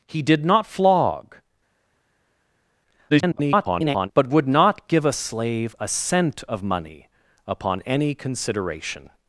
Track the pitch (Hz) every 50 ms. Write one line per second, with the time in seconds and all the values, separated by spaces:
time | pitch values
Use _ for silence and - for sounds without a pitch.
0 | _ _ - 160 139 151 160 151 151 170 196 220 214 - - - 190 190 190 175
1 | 139 101 76 65 - _ - - _ _ _ _ _ _ _ _ _ _ _ _
2 | _ _ _ _ _ _ _ _ _ _ _ _ _ _ _ _ _ _ _ _
3 | _ _ 151 147 - 180 - - 147 143 196 208 - - 87 87 160 147 139 98
4 | 92 95 _ 147 135 123 139 156 143 131 131 151 175 208 196 - _ - 165 160
5 | 147 147 127 - - - 117 113 113 117 117 113 113 113 - _ 110 - - -
6 | - - 180 180 180 151 - - - - 117 98 95 98 92 87 80 78 78 73
7 | - _ _ _ _ _ _ _ _ - 98 _ - 98 92 95 - 123 131 139
8 | 151 147 143 - - 131 127 117 - - 104 104 95 87 78 80 - - - 71
9 | 69 - _ _ _